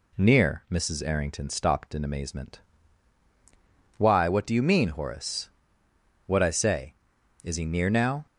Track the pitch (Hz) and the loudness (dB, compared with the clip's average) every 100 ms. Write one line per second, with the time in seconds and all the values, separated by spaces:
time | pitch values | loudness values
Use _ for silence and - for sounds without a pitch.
0 | _ - 98 135 80 - _ 87 - 73 | _ 2 4 6 4 0 _ -4 -4 -6
1 | 71 76 71 - 71 - 87 69 - 76 | -2 -2 -4 -6 -10 -2 0 0 -4 -6
2 | 71 71 67 67 - - _ _ _ _ | -4 -6 -6 -10 -12 -18 _ _ _ _
3 | _ _ _ _ _ _ _ _ _ _ | _ _ _ _ _ _ _ _ _ _
4 | 107 98 85 101 - 117 143 190 98 76 | 4 6 4 0 0 0 2 2 2 -2
5 | 69 - - - - _ _ _ _ _ | -8 -8 -10 -10 -12 _ _ _ _ _
6 | _ _ - 95 87 - 110 82 67 _ | _ _ -2 0 2 0 0 -2 -6 _
7 | _ _ _ _ - 82 80 87 90 113 | _ _ _ _ -8 -6 -2 0 2 2
8 | 123 143 151 | 0 -4 -10